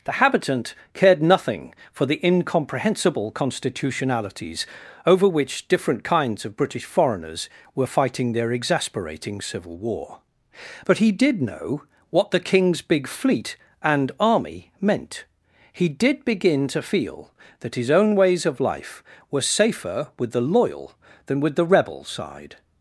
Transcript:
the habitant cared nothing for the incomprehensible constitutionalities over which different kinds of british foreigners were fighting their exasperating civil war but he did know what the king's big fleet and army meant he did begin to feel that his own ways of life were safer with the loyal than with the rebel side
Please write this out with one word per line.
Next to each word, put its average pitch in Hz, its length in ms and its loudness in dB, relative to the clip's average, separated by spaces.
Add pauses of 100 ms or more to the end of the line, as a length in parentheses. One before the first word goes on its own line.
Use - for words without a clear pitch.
the 135 100 -6
habitant 190 600 0 (200)
cared 185 280 6
nothing 139 540 2 (160)
for - 160 -2
the 156 180 -2
incomprehensible 160 1040 0
constitutionalities 123 1300 -4 (400)
over 190 240 6
which 151 380 -2
different 151 360 0
kinds 139 400 0
of 104 140 -10
british 127 280 -4
foreigners 87 640 -2 (260)
were 135 100 0
fighting 123 480 0
their 117 200 -2
exasperating 104 920 -4
civil 87 340 -10
war 92 440 -8 (640)
but - 140 2
he 220 120 4
did 240 300 2
know 101 440 -6 (260)
what - 200 2
the 185 80 0
king's 180 440 2
big 139 240 0
fleet - 500 -2 (260)
and 143 360 2
army 107 600 0
meant - 460 -2 (480)
he 180 160 0
did 226 360 0
begin 175 440 2
to 139 140 -4
feel 92 480 -4 (300)
that - 140 -10
his 123 140 -4
own 208 260 4
ways 185 300 2
of 147 160 -2
life 80 420 -4 (280)
were 139 100 0
safer 151 680 -2 (100)
with 117 120 -4
the 120 100 0
loyal 123 520 0 (320)
than 139 160 -2
with 151 140 -2
the 170 100 2
rebel 85 400 2
side 73 520 -14 (240)